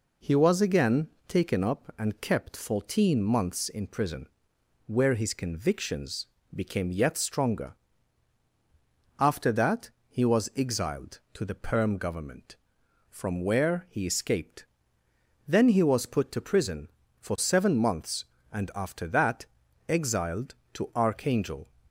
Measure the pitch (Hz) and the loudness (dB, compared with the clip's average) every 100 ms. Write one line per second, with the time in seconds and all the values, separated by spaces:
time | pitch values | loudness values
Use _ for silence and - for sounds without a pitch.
0 | _ _ - 143 160 180 202 185 117 127 | _ _ 0 4 6 4 2 4 4 2
1 | 160 _ - 180 170 101 98 143 - - | 0 _ -2 0 2 0 0 -2 -8 -4
2 | 110 - - 170 - - - 104 - - | -4 -4 -2 -2 -2 -16 -4 -4 -2 0
3 | 202 131 101 120 90 - - - 98 - | 2 2 2 2 0 -4 -8 -6 -8 -4
4 | 98 73 69 _ _ _ _ _ - 110 | -4 -4 -12 _ _ _ _ _ -4 0
5 | 135 113 110 - 90 82 131 208 - 76 | 2 0 -2 -4 -6 -2 -2 -2 -4 -6
6 | 69 - - _ _ - 95 104 90 90 | -6 -10 -12 _ _ -10 -6 -2 -2 2
7 | 139 - - - 131 101 67 - _ _ | 0 0 -4 -2 0 -2 -6 -14 _ _
8 | _ _ _ _ _ _ _ _ _ _ | _ _ _ _ _ _ _ _ _ _
9 | _ - 143 - 131 110 123 233 - _ | _ 2 2 2 0 4 2 0 -6 _
10 | _ - 123 113 107 - 131 104 82 71 | _ 0 4 4 0 -4 -2 -2 -4 -6
11 | 67 - _ - 98 95 - 120 110 98 | -12 -20 _ -10 -8 -6 -2 0 2 0
12 | 87 82 71 64 _ - _ _ _ _ | -4 -6 -10 -14 _ -20 _ _ _ _
13 | _ - 101 90 92 117 156 175 - - | _ -8 -4 -2 0 2 2 -2 -6 -6
14 | 90 - - 101 - - - _ _ _ | -4 -4 -2 -4 -4 -20 -20 _ _ _
15 | _ _ _ _ - 185 247 190 160 123 | _ _ _ _ 0 4 6 6 6 4
16 | - - 131 - - 202 110 76 73 _ | 2 -2 -2 -6 0 0 0 -8 -12 _
17 | _ _ - 101 - 185 202 127 113 82 | _ _ -6 -4 2 2 4 4 2 0
18 | - - - _ _ 104 95 98 95 - | -6 -10 -10 _ _ -6 -6 -6 -8 -8
19 | 87 123 135 120 - _ _ _ - 160 | -2 2 0 -2 -16 _ _ _ -4 -2
20 | 139 107 85 95 131 - _ - - 120 | 0 -2 -2 -6 -8 -16 _ -8 -6 0
21 | 113 - 147 120 92 71 - _ _ | 0 0 -2 0 -2 -8 -12 _ _